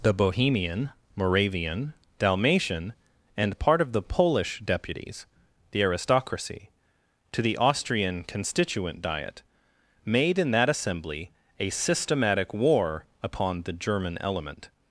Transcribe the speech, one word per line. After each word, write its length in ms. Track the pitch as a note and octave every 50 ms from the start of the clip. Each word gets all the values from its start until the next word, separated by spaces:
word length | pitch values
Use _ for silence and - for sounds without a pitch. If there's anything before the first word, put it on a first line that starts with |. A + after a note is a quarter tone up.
| -
The 100 | A2 G2
Bohemian, 760 | G2 G2+ F#2+ F#2 A#2+ B2+ C#3 C3+ G2+ F2+ E2+ E2 G#2 C#3 C#3 - _ _ _ _
Moravian, 760 | G2+ F#2+ F#2 F2+ G2 G2+ G2+ F#2+ F2 E2 D#2+ D#2+ G#2 C3+ D3+ - _ _ _ _
Dalmatian, 760 | _ A2 G2 F#2+ F#2+ G#2+ C3+ F3 F#3+ - - F#2 E2 E2+ G#2 - _ _ _ _ _ _ _ _
and 220 | - G#2+ G#2 F#2+ _
part 220 | - D3 D#3 E3+
of 100 | E3 C3
the 100 | A2+ G#2+
Polish 580 | - - - - F3+ F3 D3+ G#2+ E2+ - - - G#2+
deputies 600 | - F#2 E2+ - - - - - - - - - _ _ _ _ _ _ _ _ _
(the 140 | - G#2 G2+
aristocracy) 880 | F#2+ F2 F2 - - B2+ C3 - - - E2+ - - - - - _ _ _ _ _ _ _ _ _ _ _ _ _
to 120 | - - A2+
the 120 | A2+ G#2
Austrian 680 | D#2+ A#2+ C3+ C#3+ - - - B2 G#2+ G2+ F#2 F2+ F2+ E2+
Constituent 800 | - - G#2 G2 - - - F3 - - A2 F#2 E2+ D#2 - E2+
Diet, 400 | E2+ D#2 D2+ C#2 G1+ - - _ _ _ _ _ _ _ _ _ _ _ _ _
made 360 | G#2+ A2 B2 C#3+ E3+ F3+ F#3+
in 100 | F3+ C#3
that 200 | A2 A2+ B2 C3+
Assembly 600 | D3 - - G#2+ F2+ E2 D#2+ D#2+ D2 D2 E2+ - _ _ _ _ _ -
a 100 | G2+ F#2+
systematic 840 | - - - - E3+ - - - D3+ C#3 A#2+ G#2 G2 G2 F#2+ -
war 540 | - G#2 A#2+ D3+ D#3 A#2+ F#2 D#2+ D#2 D#2 - _ _ _
upon 400 | - G2+ - - G2+ F#2 F2+ F2+
the 120 | E2+ - E2+
German 440 | E2+ - A2+ G#2 G2 F#2 F2 E2+ -
element. 500 | - G2 G2 F2+ D2+ D2 C#2 - - - _ _ _ _